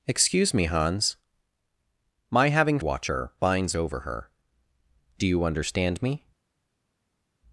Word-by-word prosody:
Excuse 195 +1 +4
me, 90 - +2
Hans. 85 +5 0 1.2
My 125 +4 +5
having 155 -1 +3
watch - - -4
her 65 -1 -4
binds 95 -2 0
over 80 -3 -4
her. - - -10 0.9
Do - - -1
you 90 -2 +1
understand 90 +3 -2
me?" 135 +4 -4
95 Hz, 110 wpm, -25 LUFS, 85-130 Hz, 1.2 s, My